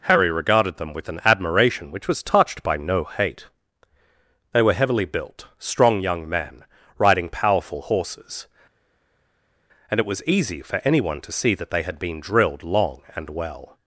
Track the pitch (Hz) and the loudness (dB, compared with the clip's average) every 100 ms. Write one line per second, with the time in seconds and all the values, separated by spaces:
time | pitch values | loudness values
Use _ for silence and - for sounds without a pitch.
0 | - 95 87 82 80 110 95 82 80 76 | 4 2 4 0 2 2 2 -4 -8 -8
1 | - 82 - 95 87 87 120 - 73 101 | -8 0 4 4 2 2 2 0 -12 -8
2 | - 151 - 208 - - - 76 76 92 | -4 -4 2 2 2 -2 -4 -4 0 -2
3 | 76 - 98 62 - _ _ _ _ _ | -2 -4 -4 -4 -20 _ _ _ _ _
4 | _ _ _ _ _ 120 110 90 131 117 | _ _ _ _ _ 2 4 4 2 0
5 | 87 85 73 - - _ - - 120 104 | -2 -6 -8 -16 -20 _ -10 4 4 4
6 | 92 85 80 87 78 64 - _ _ _ | -2 -4 -4 -4 -6 -16 -20 _ _ _
7 | 101 90 85 - 107 98 - 73 - 104 | 4 4 0 0 2 2 0 -12 -2 -2
8 | 87 - - - - _ _ _ _ _ | -2 -12 -14 -16 -16 _ _ _ _ _
9 | _ _ _ _ _ _ _ _ _ 110 | _ _ _ _ _ _ _ _ _ -2
10 | 104 98 - 196 123 76 - 98 135 156 | 0 -2 0 0 0 -6 -6 -2 2 2
11 | 87 73 - - 120 95 85 85 82 78 | 0 -6 -8 -2 -2 -2 -4 -4 -4 -6
12 | 87 80 76 113 92 71 82 101 90 67 | -6 -6 0 2 2 -2 -2 0 0 -4
13 | - - 73 78 82 65 65 _ | -14 -12 -10 -8 -8 -10 -18 _